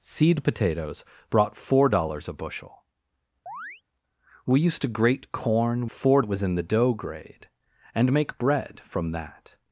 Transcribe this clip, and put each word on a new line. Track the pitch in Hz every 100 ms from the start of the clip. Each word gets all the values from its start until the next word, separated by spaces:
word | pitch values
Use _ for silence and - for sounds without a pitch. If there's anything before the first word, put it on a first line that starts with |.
Seed | - - 160 165
potatoes | - - 98 80 76 73 - - _
brought | 110 104
four | - - 135 139
dollars | 98 80 76 80
a |
bushel. | 76 80 - - - _ _ _ _ _ _ 698 1017 1077 1077 _ _ _ _ _ _ -
We | 131
used | 170 -
to | 123
grate | 107 117 135 -
corn | - 120 113 117 120 117
four | - 135 139
it | 110
was | 95
in | 95 87
the |
dough | 85 110 123
grade | 110 80 78 - - - _ _ _ _ 110
and | 123
make | 147 - -
bread | 123 143 - -
from | - 95 82
that. | 82 78 - - _ _